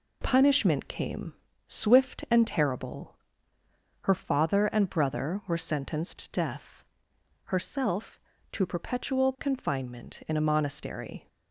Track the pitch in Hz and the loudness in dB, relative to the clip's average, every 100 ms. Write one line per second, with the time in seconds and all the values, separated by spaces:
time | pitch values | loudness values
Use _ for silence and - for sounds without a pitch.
0 | _ _ - 262 277 277 185 143 - - | _ _ 2 6 6 4 2 0 -2 -8
1 | 151 - 165 - _ _ _ - 208 254 | -6 -6 -8 -14 _ _ _ -2 6 6
2 | 262 - - 233 226 - 147 131 131 139 | 6 -12 2 2 4 2 0 0 -6 -8
3 | 151 _ _ _ _ _ _ _ _ _ | -10 _ _ _ _ _ _ _ _ _
4 | - 185 - 147 160 202 208 214 196 165 | 0 0 0 0 2 2 2 0 0 0
5 | 139 131 139 202 - 165 - 147 139 151 | 0 0 -4 -4 -2 -2 0 -2 -2 -4
6 | 170 - - - 151 127 - - _ _ | -4 -4 -4 -2 -4 -6 -14 -20 _ _
7 | _ _ _ _ - 180 - - 247 180 | _ _ _ _ -4 -2 -2 -2 0 -2
8 | - - _ _ _ - - 170 - 254 | -6 -20 _ _ _ -4 -2 -2 -4 -6
9 | - 262 262 262 277 262 - 135 127 120 | -2 0 0 0 -4 -2 -2 -2 -4 -10
10 | 131 - - 156 151 151 147 - - 107 | -14 -12 -2 0 2 2 0 -4 -8 -8
11 | 120 - _ _ _ | -10 -12 _ _ _